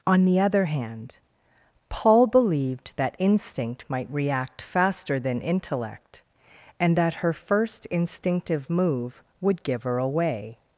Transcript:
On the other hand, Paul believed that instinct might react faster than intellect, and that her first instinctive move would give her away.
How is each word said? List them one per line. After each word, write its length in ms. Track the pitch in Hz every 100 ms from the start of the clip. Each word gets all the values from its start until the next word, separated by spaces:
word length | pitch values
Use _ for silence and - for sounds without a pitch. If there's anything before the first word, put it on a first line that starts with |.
| -
On 180 | 185
the 140 | 185 185
other 260 | 196 196
hand, 520 | 175 147 113 113 113 - _ _ _ _ _ _ _
Paul 360 | - 226 226
believed 720 | 247 254 233 151 135 127 - -
that 200 | 131 -
instinct 680 | 190 208 - - 117 123 -
might 200 | 131 -
react 500 | 143 143 135 131 -
faster 580 | - 185 190 190 - 135
than 220 | 127 120
intellect, 800 | 151 185 - 135 110 104 _ - _ _ _ - - _
and 180 | 175 170
that 180 | 170
her 180 | - 170
first 520 | 160 - 202 226 - -
instinctive 840 | 170 170 - 180 180 - 156 135
move 540 | 175 185 131 123 - _ _
would 220 | 190 180
give 200 | - 123
her 140 | 127 123
away. 600 | 131 151 170 110 107 117 _